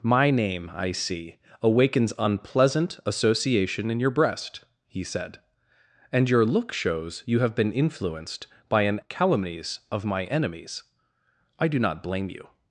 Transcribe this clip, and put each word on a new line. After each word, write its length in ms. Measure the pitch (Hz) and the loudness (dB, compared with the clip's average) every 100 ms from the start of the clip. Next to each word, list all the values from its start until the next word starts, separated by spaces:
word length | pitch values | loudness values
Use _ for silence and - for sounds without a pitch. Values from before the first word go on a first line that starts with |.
"My 300 | 117 123 143 | 4 4 4
name, 400 | 127 104 90 85 | 2 0 -4 -8
I 180 | 85 92 | -4 -4
see, 460 | 90 - 87 82 - _ - | -4 -6 -6 -8 -18 _ 0
awakens 520 | 113 113 139 131 113 - | 4 4 4 4 0 0
unpleasant 840 | 107 101 - 131 135 151 175 - | 0 0 -2 2 4 4 -2 -4
association 880 | - - 113 113 135 113 92 - 107 | -6 0 2 2 2 2 2 -2 -4
in 80 | 117 | 0
your 100 | 131 | 0
breast," 540 | 131 147 - - - _ _ _ | 2 0 -2 -12 -16 _ _ _
he 160 | 95 | -8
said; 360 | 90 90 87 - _ _ _ _ _ _ _ | -6 -6 -8 -14 _ _ _ _ _ _ _
"and 180 | 127 127 | 2 4
your 160 | 120 | 4
look 260 | 113 190 240 | 4 2 -2
shows 520 | - 92 82 82 - | -4 -2 -2 -6 -10
you 140 | - 120 | -2 2
have 160 | 123 | 2
been 160 | 113 107 | 2 0
influenced 760 | 123 156 - 95 80 82 - - - _ | 2 -2 0 -4 -4 -10 -14 -16 -20 _
by 140 | 110 | 2
an 180 | 101 104 _ | 2 0 _
calumnies 680 | - 185 127 92 85 - - _ | -2 2 2 0 -6 -10 -12 _
of 140 | 110 | -4
my 200 | 104 95 | -2 -2
enemies. 580 | 92 151 120 82 82 - _ _ _ _ _ _ _ _ | -2 -2 -2 -6 -14 -16 _ _ _ _ _ _ _ _
I 80 | 165 | -2
do 100 | 143 | 2
not 220 | 107 80 | 0 -2
blame 280 | 87 95 95 | -4 -4 -4
you. 220 | - - _ _ | -8 -18 _ _